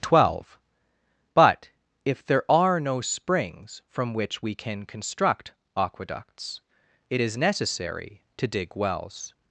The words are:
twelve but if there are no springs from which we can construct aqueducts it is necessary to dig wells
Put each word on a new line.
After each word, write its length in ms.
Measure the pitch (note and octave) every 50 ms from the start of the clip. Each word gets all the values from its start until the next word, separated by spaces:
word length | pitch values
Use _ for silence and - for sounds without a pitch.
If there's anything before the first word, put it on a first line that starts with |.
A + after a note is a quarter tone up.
twelve 560 | - - E3 D#3 B2 E2 D#2+ F2 - _ - _ _ _ _ _ _ _ _ _ _ _ _ _ _ _ _
but 340 | E3 D#3+ A#2 - _ - - _ _ _ _ _ _ _
if 200 | C#3 C3 - _
there 180 | - C#3+ C3+ - -
are 300 | C#3+ D#3+ F3+ F#3 F3+ E3+
no 220 | D3 C#3 C3 B2+
springs 840 | A#2 - - - _ - F#3 E3+ A2+ F2 - - G#2 - - - _
from 280 | _ _ - B2+ A#2+ A2+
which 280 | A2 G#2 G2+ - -
we 140 | - A2 G2+
can 300 | - - A#2 G#2+ G2+ G2+
construct 680 | - - A2 G2+ - - - G3 F3 - - - - _ _ _ _ _
aqueducts 880 | F#2+ F#2+ F#2 - - F#2+ - C#2+ - - _ _ - - - - - _ _ _ _ _ _ _ _ _ _
it 100 | B2+ B2
is 160 | A#2+ A2+ G#2
necessary 880 | A#2+ D3+ G3 G3+ - A2+ - - - F2+ E2+ E2+ E2+ E2 E2+ G2+ - _ _ _
to 100 | - C3+
dig 280 | A2+ - G2+ F2+ E2+ -
wells 580 | G2 G#2 G2 F2+ D#2+ E2+ F#2+ - - - - _ _ _ _